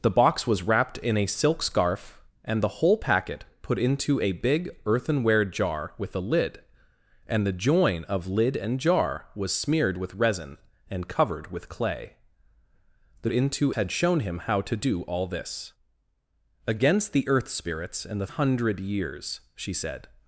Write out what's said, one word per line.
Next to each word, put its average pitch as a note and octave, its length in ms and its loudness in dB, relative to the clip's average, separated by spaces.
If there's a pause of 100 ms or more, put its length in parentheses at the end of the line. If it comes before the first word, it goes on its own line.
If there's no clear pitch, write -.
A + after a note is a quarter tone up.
The A2 100 4
box D3 360 4
was G2 160 2
wrapped A2+ 340 2
in A2+ 180 0
a G#2 120 2
silk D#3 340 0
scarf, - 600 0 (220)
and A2 200 0
the - 180 -2
whole F#3+ 160 6
packet - 480 0 (160)
put A#2+ 160 0
into C3+ 420 0
a G2 120 2
big C#3+ 440 -2 (100)
earthenware A2+ 600 2
jar E2+ 520 -4
with G2 180 -6
a F#2+ 40 0
lid, A2 440 -2 (640)
and A2 180 0
the G2 60 2
join G2+ 540 2
of F#2 220 -2
lid A2 280 2
and A#2+ 240 -2
jar B2+ 560 0
was G2 200 -2
smeared C#3 420 0
with F#2 180 -6
resin F#2 420 0 (320)
and F#2 180 -4
covered F2+ 440 -2
with F2 180 -8
clay. D2+ 480 -4 (1040)
The A#2 80 0
into C3+ 420 2
had G2+ 180 0
shown F3 300 2
him F2+ 200 -4
how G#2 220 0
to - 140 -2
do G#2+ 260 0
all F2+ 240 -2
this. - 460 -8 (920)
"Against C3+ 460 2
the C#3 160 2
earth C3+ 200 2
spirits - 580 -6
and G2+ 140 -4
the G2 60 0
hundred A#2+ 540 0
years," F#2+ 600 -4 (160)
she - 180 -6
said. C2+ 340 -6 (200)